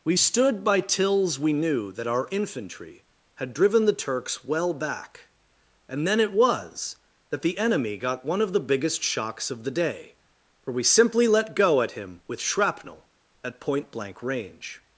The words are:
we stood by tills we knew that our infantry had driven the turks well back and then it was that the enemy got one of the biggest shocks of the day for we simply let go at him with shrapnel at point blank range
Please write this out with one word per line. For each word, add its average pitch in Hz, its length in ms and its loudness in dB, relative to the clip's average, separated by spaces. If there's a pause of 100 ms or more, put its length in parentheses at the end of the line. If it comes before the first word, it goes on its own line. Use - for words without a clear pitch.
we 175 140 2
stood 233 480 2
by 202 160 4
tills 190 600 0
we 156 120 2
knew 143 400 0
that 113 160 -6
our 123 240 0
infantry 113 720 -8 (320)
had 123 180 -8
driven 202 320 4
the 208 60 4
turks 131 540 -6
well 165 280 0
back 143 540 -8 (640)
and 147 180 -2
then 214 140 2
it 208 100 2
was 196 640 0 (360)
that 143 100 -4
the 170 180 0
enemy 151 380 0
got 127 280 -4
one 180 160 0
of 196 120 0
the 190 80 2
biggest 135 420 0
shocks - 480 -4
of 113 140 -10
the 135 60 -2
day 139 440 -4 (460)
for - 100 -8
we 120 140 -2
simply 226 420 6
let 214 260 4
go 160 280 4
at 113 100 0
him 92 380 -12
with 120 100 -6
shrapnel - 680 -4 (360)
at 123 160 -10
point 143 320 -4
blank 101 320 -10
range 120 580 -8 (160)